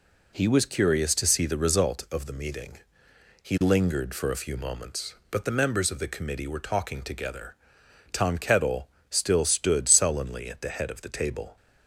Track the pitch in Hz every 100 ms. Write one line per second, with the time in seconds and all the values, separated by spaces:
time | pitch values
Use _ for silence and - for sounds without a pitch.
0 | _ _ _ - 101 135 - - 92 78
1 | 78 - 90 - 82 78 82 92 76 62
2 | - - 71 67 73 65 - - _ _
3 | _ _ _ _ - 95 92 95 92 73
4 | 62 - 69 64 - 65 65 60 60 -
5 | - - _ - - 120 139 107 90 76
6 | - - 76 67 69 78 - 101 - 67
7 | 67 78 65 64 - - _ _ _ -
8 | _ - 92 82 - 107 73 64 - _
9 | _ - - 87 76 - 92 76 65 -
10 | 90 73 65 62 62 - 65 - 73 67
11 | 82 - 76 65 53 - _ _